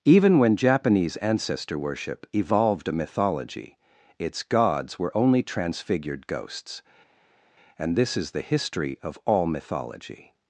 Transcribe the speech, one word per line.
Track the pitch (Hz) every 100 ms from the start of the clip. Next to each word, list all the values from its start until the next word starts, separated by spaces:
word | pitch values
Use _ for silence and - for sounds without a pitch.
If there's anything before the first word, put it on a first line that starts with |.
Even | 131 190 196 170
when | 117
Japanese | 104 127 135 127 101 82 -
ancestor | 107 110 - 73 - 76
worship | 73 69 - - -
evolved | 104 87 107 113 95 -
a |
mythology, | 80 78 - 101 76 62 - 55 _ _ _ _ _
its | 82 -
gods | - 113 110 71 67 -
were | 87
only | 104 131 127
transfigured | - - 87 - - 90 73 69 -
ghosts, | 69 50 - - - _ _ _ _ _ _ _ _ _ -
and | 82 85
this | 123 -
is | 80
the | 76
history | - 151 - 92 71 67
of | 80 -
all | - 101
mythology. | 85 76 - 78 60 53 - - - _